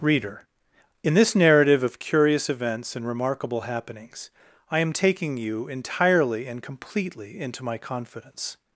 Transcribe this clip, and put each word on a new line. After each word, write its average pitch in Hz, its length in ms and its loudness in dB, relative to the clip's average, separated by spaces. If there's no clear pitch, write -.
Reader, 127 460 -2
in 151 100 2
this 220 220 4
narrative 147 480 8
of 123 160 -4
curious 151 500 2
events 120 460 -6
and 117 100 -8
remarkable 120 560 -4
happenings, 117 680 -10
I 160 80 0
am 165 140 0
taking 175 440 0
you 110 300 -4
entirely 135 800 0
and 120 160 -10
completely 135 760 -8
into 127 240 -10
my 117 140 -6
confidence. - 800 -12